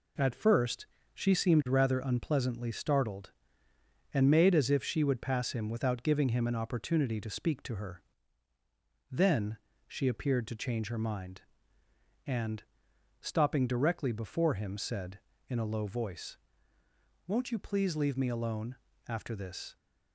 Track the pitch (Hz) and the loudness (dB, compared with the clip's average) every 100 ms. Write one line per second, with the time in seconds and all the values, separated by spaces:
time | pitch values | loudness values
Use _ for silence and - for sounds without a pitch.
0 | _ - 135 - 220 165 120 - - _ | _ -2 -2 2 4 4 2 -4 -12 _
1 | _ - 190 185 180 156 135 131 135 131 | _ -2 2 2 4 4 4 2 2 0
2 | 131 123 - 147 127 117 120 110 - 143 | 0 -2 0 0 0 -4 -6 -4 0 2
3 | 113 98 98 _ _ _ _ _ _ _ | 0 -6 -12 _ _ _ _ _ _ _
4 | _ 143 135 156 185 175 123 139 - 156 | _ 4 6 6 6 4 2 0 0 0
5 | 147 127 - 127 123 117 107 117 131 123 | 0 0 -2 -2 -2 -4 -4 -2 -2 0
6 | 151 147 135 123 120 120 113 117 - 165 | 0 2 2 2 0 0 -2 -6 0 0
7 | 131 110 107 - 165 143 - 107 101 87 | 2 -2 -4 -4 -4 -4 -6 -6 -6 -10
8 | _ _ _ _ _ _ _ _ _ _ | _ _ _ _ _ _ _ _ _ _
9 | _ 131 190 135 104 110 _ _ _ - | _ 0 2 2 0 -6 _ _ _ -2
10 | 131 117 143 127 110 110 - 117 107 113 | -2 0 0 0 -2 -6 -4 -4 -4 -4
11 | 113 104 92 95 _ _ _ _ _ _ | -4 -4 -8 -14 _ _ _ _ _ _
12 | _ _ - 123 113 110 - _ _ _ | _ _ -6 -4 -2 -4 -10 _ _ _
13 | _ _ - - 147 147 127 123 147 175 | _ _ -4 2 2 2 0 2 0 0
14 | 131 110 113 - 165 104 101 101 - 107 | -2 -2 -4 0 0 0 -4 -6 -4 -4
15 | 92 - _ _ _ 120 110 110 107 117 | -6 -10 _ _ _ -2 -2 -2 -2 -4
16 | 110 87 - - _ _ _ _ _ _ | -4 -6 -14 -16 _ _ _ _ _ _
17 | _ _ - 220 254 226 - 202 196 156 | _ _ -2 -2 -2 -6 -2 0 0 2
18 | 143 127 127 117 117 110 113 127 _ _ | 0 0 0 0 -2 -2 -4 -8 _ _
19 | - 110 - 104 95 - - - _ _ | -8 -8 -6 -6 -6 -10 -14 -18 _ _
20 | _ | _